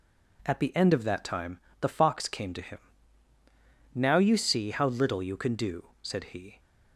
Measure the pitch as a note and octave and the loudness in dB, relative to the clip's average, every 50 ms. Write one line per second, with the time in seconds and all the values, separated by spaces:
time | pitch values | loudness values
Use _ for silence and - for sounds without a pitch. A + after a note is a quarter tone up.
0 | _ _ _ _ _ _ _ _ - - C3+ - D3+ C3 - E3 F#3 F3+ E3 B2+ | _ _ _ _ _ _ _ _ -4 -4 -2 -2 -2 -2 2 4 6 6 6 4
1 | A2 A2 G2+ - - - G#2 F2+ E2+ F2 F2+ - _ _ _ _ - C3 - - | 2 -2 -4 -4 -4 -6 -6 -6 -6 -8 -12 -14 _ _ _ _ -6 -6 2 2
2 | D#3+ D#3 - - - - - - G#2+ F#2 F2 F2+ F2+ - G2+ - _ _ _ _ | 2 2 2 -2 -10 -10 -8 -8 -8 -8 -8 -10 -12 -14 -16 -18 _ _ _ _
3 | _ _ _ _ _ _ _ _ _ _ _ _ _ _ _ _ _ _ _ B2 | _ _ _ _ _ _ _ _ _ _ _ _ _ _ _ _ _ _ _ -2
4 | B2+ C3+ D3+ F3 G3 G#3 A3+ G3+ - - - A#2+ G#2 G#2 - - C#3+ C3+ B2 A#2 | 2 4 4 4 6 4 4 2 2 0 0 0 -2 -4 -2 0 0 0 2 0
5 | C3+ B2+ G#2+ F#2 F#2 F#2 G2 - - B2+ A#2 G#2+ A2+ G2+ E2+ F2 - _ _ _ | 0 0 0 -4 -4 -6 -6 -2 -2 -2 -2 0 -2 -4 -4 -8 -12 _ _ _
6 | - - - G2 - - - F2+ F2+ G2+ - _ _ _ _ _ _ _ _ | -14 -8 -8 -8 -10 -10 -16 -16 -16 -18 -20 _ _ _ _ _ _ _ _